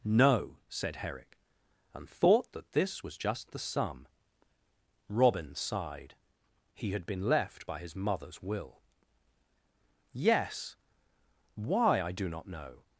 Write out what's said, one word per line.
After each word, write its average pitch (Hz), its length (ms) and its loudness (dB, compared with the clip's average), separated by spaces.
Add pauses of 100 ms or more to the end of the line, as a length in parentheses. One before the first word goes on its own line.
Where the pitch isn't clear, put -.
"No!" 110 540 4 (120)
said - 280 -6
Herrick, - 400 -8 (560)
and - 160 -12
thought 208 440 4
that - 180 -12
this - 340 -2
was 82 140 -10
just - 360 -4
the - 80 -10
sum 73 480 -4 (1000)
Robin 101 460 2
sighed 73 600 -6 (580)
he 107 180 -4
had 95 140 -4
been 95 240 -4
left 127 380 -2
by 78 140 -8
his 85 160 -12
mother's 95 460 -4
will. 92 400 -8 (1300)
"Yes! 147 640 0 (800)
Why, 143 460 2
I 87 100 -2
do 92 160 -2
not 82 200 -6
know. 73 380 -12 (140)